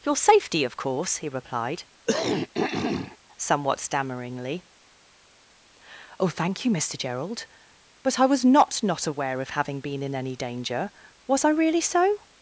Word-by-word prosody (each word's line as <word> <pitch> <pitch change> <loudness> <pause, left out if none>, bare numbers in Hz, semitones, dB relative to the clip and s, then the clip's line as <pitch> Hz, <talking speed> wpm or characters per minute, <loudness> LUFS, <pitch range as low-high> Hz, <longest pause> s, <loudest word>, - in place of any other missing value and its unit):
"Your 290 0 +1
safety 390 - +6
of 125 - -5
course," 135 +7 -1
he 155 - -7
replied, 125 -3 -5 1.5
somewhat 145 -2 0
stammeringly. 130 +3 -5 1.5
"Oh, 190 - +3
thank 175 +7 -3
you, 245 - +4
Mister 155 -8 0
Gerald; 130 - -6 0.6
but 265 -2 +1
I 260 - +7
was 270 -1 +3
not 255 0 +7
not 175 -7 0
aware 135 -4 -3
of 135 - -6
having 145 -1 -3
been 140 0 -7
in 140 -1 -5
any 130 0 -5
danger. 125 - -5 0.4
Was 270 +2 +3
I 305 - +6
really 320 +2 +3
so?" 385 +6 +3
150 Hz, 140 wpm, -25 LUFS, -, 1.5 s, I